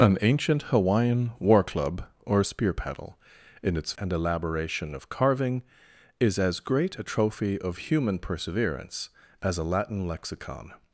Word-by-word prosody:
An 100 -6 +8
ancient 145 +6 +3
Hawaiian 120 +3 +4
war 105 0 +7
club 85 -1 -4 0.2
or 100 -1 +4
spear - - 0
paddle, - - -9 0.4
in 95 -4 0
its 75 0 -3
and 95 -3 -5
elaboration 80 -2 -2
of 65 - -11
carving, 130 -1 +1 0.6
is 115 -7 +3
as 95 -2 +1
great 150 +8 0
a - - -5
trophy 105 -2 0
of 90 -1 -4
human 115 - 0
perseverance 85 - -4 0.3
as 95 -2 -1
a 80 - -2
Latin 95 +2 -2
lexicon. 80 - -9
100 Hz, 145 wpm, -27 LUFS, 85-120 Hz, 0.6 s, An